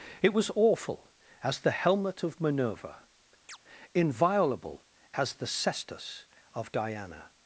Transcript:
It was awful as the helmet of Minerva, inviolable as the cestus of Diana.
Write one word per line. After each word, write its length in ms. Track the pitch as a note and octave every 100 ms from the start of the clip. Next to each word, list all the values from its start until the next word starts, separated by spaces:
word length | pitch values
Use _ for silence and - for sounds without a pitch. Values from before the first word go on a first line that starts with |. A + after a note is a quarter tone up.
| - -
It 120 | E3+
was 200 | G3 - -
awful 520 | A3 F3+ - F#2 - _ _ -
as 180 | B2 -
the 120 | D3+
helmet 520 | - E3+ G3+ G3 -
of 160 | E3+ -
Minerva, 680 | D#3 C#3 A#2+ F#2 D#2 - - _ _ _ - - - - -
inviolable 920 | F3+ E3 A2 E3+ G3+ D#3+ G#2 D#2+ C#2+ _ _ _
as 220 | - C3+
the 120 | - B2+
cestus 800 | - G3 - - E2 - - - _ _
of 160 | A#2+ A2
Diana. 600 | B2 A2 G#2+ F#2+ D2+ - _